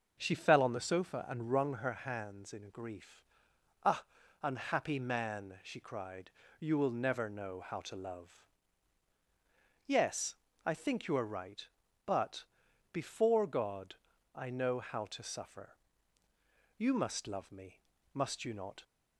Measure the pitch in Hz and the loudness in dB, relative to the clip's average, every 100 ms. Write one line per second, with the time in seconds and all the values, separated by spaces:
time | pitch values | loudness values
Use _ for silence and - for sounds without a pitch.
0 | _ _ - 170 - 147 127 120 - 170 | _ _ -2 2 8 8 8 2 0 0
1 | 180 123 - 127 117 131 143 120 127 107 | 0 -6 -4 -6 2 2 2 -2 -4 -4
2 | 135 120 104 101 98 110 101 120 117 98 | -4 -4 -6 -12 -12 -12 -12 -10 -8 -10
3 | - - _ _ _ _ _ _ 196 - | -14 -20 _ _ _ _ _ _ 0 0
4 | - - - _ 151 127 - 165 - 139 | -4 -20 -20 _ -4 -2 0 0 0 -2
5 | 123 120 113 104 98 92 - 123 - 110 | 0 0 0 -4 -8 -14 -14 -14 -10 -8
6 | 92 95 92 _ - - 156 151 139 120 | -8 -10 -14 _ -20 -8 2 4 4 4
7 | 131 123 110 104 98 92 - 101 - 101 | 2 2 -2 -4 -6 -6 -6 -8 -6 -8
8 | 92 90 87 - _ _ _ _ _ _ | -8 -8 -14 -20 _ _ _ _ _ _
9 | _ _ _ _ _ _ _ _ - 269 | _ _ _ _ _ _ _ _ 2 4
10 | 127 - - - _ _ - 156 - 247 | 4 2 -6 -8 _ _ -4 0 0 -2
11 | - 139 110 101 92 104 - _ _ _ | 2 0 0 -4 -8 -14 -16 _ _ _
12 | - 165 101 - - _ _ _ _ 170 | 0 2 2 -4 -16 _ _ _ _ -8
13 | - - 220 226 202 135 104 98 95 - | -8 4 6 6 4 0 0 -4 -10 -16
14 | _ _ _ - 131 127 127 127 - 117 | _ _ _ -8 -6 0 2 2 -2 -4
15 | 104 - - - 101 - 101 - _ _ | -4 -8 -8 -8 -8 -12 -16 -20 _ _
16 | _ _ _ _ _ _ _ _ 233 254 | _ _ _ _ _ _ _ _ 2 4
17 | 120 - - 98 - 98 95 - _ _ | 2 -2 -4 -6 -6 -16 -16 -18 _ _
18 | _ 143 131 - 131 104 95 - - _ | _ -2 -2 -2 -6 -6 -8 -10 -20 _
19 | _ | _